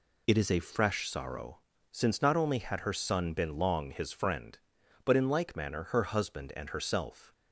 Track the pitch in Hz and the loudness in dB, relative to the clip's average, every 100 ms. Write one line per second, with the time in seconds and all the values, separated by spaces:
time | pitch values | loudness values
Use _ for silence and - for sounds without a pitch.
0 | _ _ - 107 101 90 - - 107 - | _ _ 4 4 4 2 0 0 2 2
1 | - - 65 64 - 127 _ _ _ - | -4 -6 -6 -8 -10 -14 _ _ _ 2
2 | 120 101 143 165 156 127 - 95 104 95 | 2 4 2 4 2 0 -2 -4 -2 -4
3 | - 95 85 80 82 73 92 80 69 - | 0 0 0 0 -2 0 2 2 -2 -6
4 | 76 - 98 73 55 - _ _ _ _ | -8 -2 -2 -2 -6 -20 _ _ _ _
5 | - 131 131 151 170 - 71 73 85 120 | 2 4 4 0 -2 -6 -6 -6 0 0
6 | 104 107 101 - 67 - 71 - - 101 | 2 0 -2 -8 -10 -10 -8 -6 -2 -2
7 | 69 - - _ _ | -2 -12 -20 _ _